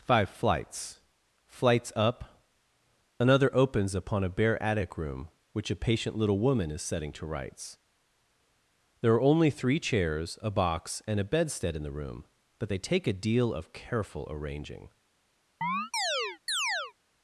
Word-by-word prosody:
Five - - +4
flights - - -2 0.4
flights 120 -1 +2
up, 115 +3 -1 0.7
another 130 +1 +6
opens 110 -7 +3
upon 100 +2 -2
a 95 - -1
bare 110 +4 +2
attic 105 -3 -1
room 70 -2 -7 0.2
which 105 0 -4
a - - -1
patient 115 -2 -1
little 105 -3 +2
woman 115 - +2
is 75 - -8
setting 75 -4 -4
to - - -11
rights. 75 -5 -9 1.2
There 115 - +6
are 115 - +4
only 150 +3 +6
three 130 +4 +1
chairs, 85 - -1
a 110 - -2
box, 90 -5 -1
and 105 -1 -1
a 100 - -1
bedstead 135 - 0
in 75 - -6
the 75 - -7
room, 70 -4 -10 0.3
but - - -5
they 95 -1 -3
take 180 - 0
a - - +1
deal 110 +4 +1
of - - -10
careful - - -5
arranging. 75 -1 -10
105 Hz, 145 wpm, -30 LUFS, 80-120 Hz, 1.2 s, another